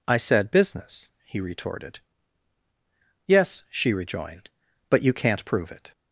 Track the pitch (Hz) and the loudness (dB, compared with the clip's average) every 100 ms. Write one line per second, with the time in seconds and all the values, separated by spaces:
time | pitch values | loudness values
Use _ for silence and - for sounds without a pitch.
0 | - 120 - 113 101 185 196 - - - | 0 0 4 2 4 2 2 -4 -8 -10
1 | - _ _ 101 92 87 87 87 - - | -10 _ _ -8 -8 -8 -8 -10 -14 -18
2 | _ _ _ _ _ _ _ _ _ _ | _ _ _ _ _ _ _ _ _ _
3 | _ _ - 190 175 - _ - 127 98 | _ _ 4 4 4 -2 _ -2 0 0
4 | 90 92 80 82 - _ _ _ _ 131 | -4 -8 -8 -16 -20 _ _ _ _ 2
5 | 135 123 123 101 - 101 82 - - _ | 2 2 0 0 -2 -4 -4 -14 -20 _
6 | _ | _